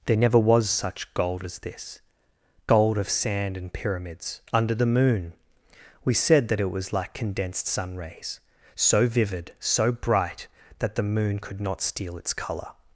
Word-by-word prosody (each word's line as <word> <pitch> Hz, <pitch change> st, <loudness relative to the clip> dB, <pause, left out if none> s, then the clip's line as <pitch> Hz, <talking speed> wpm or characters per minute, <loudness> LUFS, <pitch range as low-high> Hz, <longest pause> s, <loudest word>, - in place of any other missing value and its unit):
There 115 Hz, -, +4 dB
never 120 Hz, +1 st, +6 dB
was 115 Hz, 0 st, +5 dB
such -, -, -2 dB
gold 90 Hz, +1 st, -2 dB
as 90 Hz, -, -9 dB
this -, -, -11 dB, 0.6 s
gold 110 Hz, -1 st, +5 dB
of 100 Hz, -, -2 dB
sand 100 Hz, -2 st, 0 dB
and 90 Hz, -1 st, -10 dB
pyramids, 90 Hz, -2 st, -6 dB
under 115 Hz, 0 st, +2 dB
the 120 Hz, +2 st, +1 dB
moon! 120 Hz, -8 st, +2 dB, 0.7 s
We 125 Hz, -, +3 dB
said 145 Hz, 0 st, +5 dB
that 110 Hz, -2 st, 0 dB
it 95 Hz, -2 st, -1 dB
was 95 Hz, +1 st, -6 dB
like 95 Hz, -2 st, -3 dB
condensed 95 Hz, -5 st, -4 dB
sun 90 Hz, -3 st, -2 dB
rays, 85 Hz, -2 st, -9 dB, 0.3 s
so 120 Hz, -, +5 dB
vivid, 105 Hz, -8 st, -2 dB
so 110 Hz, +2 st, +3 dB
bright, 120 Hz, -, -1 dB, 0.3 s
that -, -, -3 dB
the -, -, 0 dB
moon 105 Hz, 0 st, -1 dB
could 100 Hz, 0 st, -10 dB
not 95 Hz, -1 st, -4 dB
steal 90 Hz, -3 st, -3 dB
its -, -, -2 dB
colour. -, -, -7 dB
100 Hz, 165 wpm, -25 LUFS, 90-115 Hz, 0.7 s, never